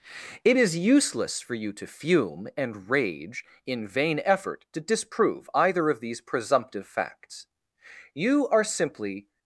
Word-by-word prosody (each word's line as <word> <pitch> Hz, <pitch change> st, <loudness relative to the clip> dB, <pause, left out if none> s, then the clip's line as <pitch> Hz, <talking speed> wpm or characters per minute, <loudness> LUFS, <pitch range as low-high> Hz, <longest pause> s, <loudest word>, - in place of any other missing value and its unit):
It 255 Hz, -, +6 dB
is 215 Hz, -10 st, +4 dB
useless 270 Hz, +11 st, +3 dB
for -, -, -9 dB
you 110 Hz, -3 st, -5 dB
to -, -, -12 dB
fume 175 Hz, +5 st, 0 dB
and 105 Hz, -7 st, -6 dB
rage -, -, -1 dB, 0.2 s
in 120 Hz, -5 st, -5 dB
vain 145 Hz, +8 st, 0 dB
effort 195 Hz, 0 st, +1 dB
to 160 Hz, -, -6 dB
disprove 225 Hz, -, 0 dB
either 175 Hz, -3 st, +3 dB
of 150 Hz, -, 0 dB
these 120 Hz, 0 st, -8 dB
presumptive -, -, -1 dB
facts. -, -, -7 dB, 0.7 s
You 255 Hz, -, +2 dB
are 220 Hz, -1 st, +5 dB
simply 105 Hz, -, -4 dB
165 Hz, 140 wpm, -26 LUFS, -, 0.7 s, It